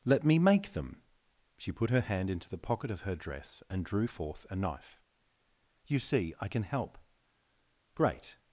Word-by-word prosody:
"Let 135 +2 +5
me 155 +1 +7
make 195 +3 +6
them;" 70 -6 -7 0.5
she - - -6
put 115 +1 -1
her 125 0 +6
hand 95 -4 -1
into 90 -3 -4
the 95 - -7
pocket 115 +8 -3
of 100 -5 -5
her 95 -2 -3
dress 80 - -8
and 95 -2 -3
drew 100 +6 +1
forth 75 -10 -7
a 95 - -7
knife. 95 -7 -5 0.8
"You 140 -2 +1
see 85 -8 +2
I 100 - -4
can 115 - -1
help." 95 - -4 1.0
"Great!" - - 0
100 Hz, 175 wpm, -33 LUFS, 90-125 Hz, 1.0 s, me